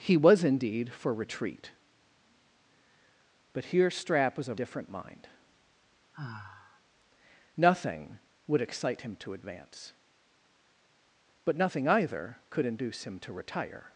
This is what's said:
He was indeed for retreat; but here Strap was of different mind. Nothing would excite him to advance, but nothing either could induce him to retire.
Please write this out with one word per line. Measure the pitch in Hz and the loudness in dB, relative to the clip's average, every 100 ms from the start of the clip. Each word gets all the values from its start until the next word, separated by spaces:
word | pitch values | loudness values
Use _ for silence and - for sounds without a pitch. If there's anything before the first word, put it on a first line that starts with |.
He | - 170 | 4 8
was | 156 202 | 10 8
indeed | 165 131 120 110 120 | 6 2 0 -2 -6
for | - 147 | -6 -4
retreat; | 110 107 - 107 - - - _ _ _ _ _ _ _ _ _ _ _ _ _ _ _ _ _ | -4 -6 -6 -6 -6 -18 -20 _ _ _ _ _ _ _ _ _ _ _ _ _ _ _ _ _
but | 131 | -8
here | - 180 180 | 0 4 4
Strap | - - 156 131 | 2 0 2 2
was | - 131 | 0 -6
of | 110 | -6
different | 120 139 - | -6 -6 -10
mind. | 95 - - - - _ _ _ _ _ _ _ - 131 110 98 - - _ _ _ _ _ _ - _ - | -12 -12 -20 -20 -20 _ _ _ _ _ _ _ -12 -12 -12 -16 -20 -20 _ _ _ _ _ _ -20 _ 4
Nothing | 170 180 127 80 76 104 _ _ - | 4 4 -4 -8 -12 -18 _ _ 0
would | 147 | 0
excite | 120 - 143 120 | 0 -4 -4 -4
him | 117 95 | -8 -10
to | - | -10
advance, | 95 95 90 69 - - _ _ _ _ _ _ _ _ _ _ _ _ _ _ _ | -10 -12 -14 -16 -20 -20 _ _ _ _ _ _ _ _ _ _ _ _ _ _ _
but | - 151 | -2 0
nothing | 185 151 135 | 0 0 2
either | 214 165 82 92 120 _ | 2 2 -4 -8 -14 _
could | - | -2
induce | 123 113 123 - | -2 -2 -6 -6
him | - 92 | -12 -12
to | - | -10
retire. | 95 - 185 131 - - | -12 -8 -8 -8 -12 -18